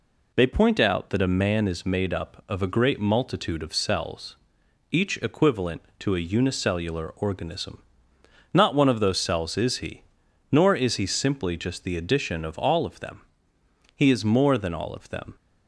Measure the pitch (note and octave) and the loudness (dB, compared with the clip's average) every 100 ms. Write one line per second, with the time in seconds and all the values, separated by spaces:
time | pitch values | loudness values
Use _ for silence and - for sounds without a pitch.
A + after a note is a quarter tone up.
0 | _ _ _ - C3 - A3+ A3 G#2+ F#2 | _ _ _ 2 4 4 2 4 2 2
1 | - F#2+ F#2 F#2 G2 G#2+ G#2 E2+ F#2+ F#2 | -2 0 2 2 2 2 0 -2 -2 0
2 | F#2 E2 F2 - - G2 F#2+ A#2 B2+ - | 0 -4 -6 -14 -8 -4 -2 2 2 0
3 | G2+ A2 B2 F#2+ - E2 D#2+ - - F#2 | 0 0 0 -6 -6 -6 -4 -4 -2 -2
4 | D#2 - - - _ _ _ _ _ D#3 | -4 -10 -16 -20 _ _ _ _ _ -2
5 | G3 - A2+ - D#3 G#2+ F2 D#2+ _ _ | -2 -4 -6 2 2 2 -4 -6 _ _
6 | - F2+ E2+ G#2+ C3 - A2 F2+ E2 E2 | -2 -2 0 0 0 0 -2 -2 -4 -6
7 | D#2+ - G#2 F#2+ E2+ E2+ - - _ _ | -8 -4 -4 -4 -8 -10 -12 -14 _ _
8 | _ _ _ _ _ E3 G3 C#3 C#3 A2+ | _ _ _ _ _ 2 4 4 4 4
9 | G2+ F#2 - E2+ E2 - B2 - - - | 0 0 -2 -2 -2 -2 -2 -2 -8 -12
10 | _ _ _ _ _ C#3 F#3+ D#3+ B2 - | _ _ _ _ _ 4 4 2 0 -2
11 | F#2+ - C3+ C#3+ F2+ E2+ F#2 - F#2 F2 | -4 -2 -2 -2 -4 -4 -8 -8 -6 -6
12 | E2+ C#3+ - E2 D#2+ - C3 E3 G#2 - | -2 -2 -2 -6 -6 -4 -2 0 -4 -10
13 | - - _ _ _ _ _ _ _ _ | -16 -16 _ _ _ _ _ _ _ _
14 | C#3 A#2+ G#2+ A#2+ C#3+ B2+ F#2+ D#2+ - - | 4 4 2 4 4 2 -2 -6 -8 -10
15 | - - - - _ _ | -10 -10 -10 -18 _ _